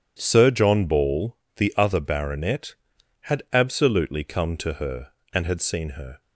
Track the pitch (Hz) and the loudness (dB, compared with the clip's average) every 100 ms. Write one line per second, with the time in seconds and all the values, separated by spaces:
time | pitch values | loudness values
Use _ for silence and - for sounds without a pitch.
0 | _ - - 117 127 120 104 104 85 78 | _ -10 2 6 6 6 4 4 2 2
1 | 71 73 110 _ _ - 104 - 104 92 | 2 -2 -4 _ _ -2 0 2 2 0
2 | 73 73 73 71 87 139 - _ _ _ | -2 -4 -4 -4 -4 -4 -8 _ _ _
3 | _ _ - 143 - - 131 - 139 101 | _ _ -6 -6 0 0 0 2 2 2
4 | 78 76 76 - 85 82 82 71 71 64 | 0 -4 -4 -4 -2 -4 -6 -4 -6 -6
5 | 65 _ _ 92 87 87 - 87 80 76 | -12 _ _ -4 -2 -4 -4 -4 -6 -10
6 | 67 78 _ | -12 -16 _